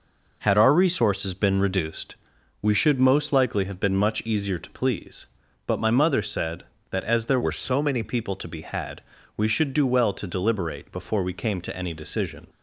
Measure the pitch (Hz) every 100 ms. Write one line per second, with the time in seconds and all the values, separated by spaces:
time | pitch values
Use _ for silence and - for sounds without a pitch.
0 | _ _ _ _ 107 101 117 156 185 -
1 | 110 95 98 90 98 98 98 92 80 -
2 | - - _ _ _ _ 107 104 156 131
3 | 131 143 - 139 131 104 95 95 101 98
4 | 104 107 117 107 101 87 - - 131 101
5 | - - - _ _ _ - 107 113 120
6 | 156 131 - 95 82 82 - _ _ -
7 | - 117 113 127 80 - - 131 151 127
8 | 104 120 110 95 85 82 - 95 73 71
9 | _ - - - 107 - 147 135 135 123
10 | 113 95 92 92 101 104 85 73 - -
11 | - 107 92 92 113 95 - 90 90 80
12 | 78 110 90 73 78 _